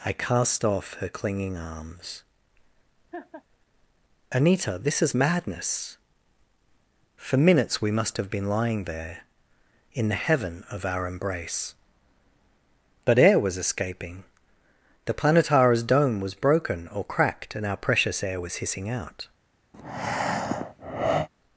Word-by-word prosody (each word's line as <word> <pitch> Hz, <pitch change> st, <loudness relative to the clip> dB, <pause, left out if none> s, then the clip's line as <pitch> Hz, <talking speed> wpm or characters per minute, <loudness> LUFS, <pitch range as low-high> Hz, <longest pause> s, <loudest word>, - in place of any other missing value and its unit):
I -, -, -2 dB
cast 125 Hz, -1 st, +1 dB
off 100 Hz, -3 st, -2 dB
her -, -, -7 dB
clinging 100 Hz, -3 st, -5 dB
arms. 80 Hz, +1 st, -12 dB, 2.1 s
"Anita, 135 Hz, -, +3 dB
this 145 Hz, -, 0 dB
is 145 Hz, -7 st, +2 dB
madness!" 135 Hz, -, -1 dB, 1.2 s
For 130 Hz, -, -2 dB
minutes 165 Hz, +4 st, +5 dB
we 105 Hz, -1 st, 0 dB
must 110 Hz, -2 st, -1 dB
have 95 Hz, -, -4 dB
been 100 Hz, -2 st, -4 dB
lying 110 Hz, 0 st, -1 dB
there 80 Hz, -1 st, -9 dB, 0.7 s
in 110 Hz, -2 st, -1 dB
the 105 Hz, -, 0 dB
heaven 100 Hz, -, -1 dB
of 100 Hz, -2 st, -9 dB
our 90 Hz, -1 st, -2 dB
embrace. 90 Hz, -2 st, -5 dB, 1.3 s
But -, -, +5 dB
air -, -, +9 dB
was 95 Hz, -2 st, -1 dB
escaping! 90 Hz, 0 st, -4 dB, 0.8 s
The -, -, -1 dB
Planetara's 145 Hz, -6 st, +5 dB
dome 125 Hz, -2 st, +3 dB
was 95 Hz, 0 st, -5 dB
broken 100 Hz, -, +1 dB
or -, -, -6 dB
cracked -, -, -1 dB
and 105 Hz, -1 st, -5 dB
our 100 Hz, -1 st, -3 dB
precious -, -, +1 dB
air 95 Hz, -2 st, -4 dB
was 90 Hz, 0 st, -6 dB
hissing 95 Hz, +1 st, -4 dB
out. 125 Hz, +1 st, -8 dB
100 Hz, 115 wpm, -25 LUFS, 90-125 Hz, 2.1 s, air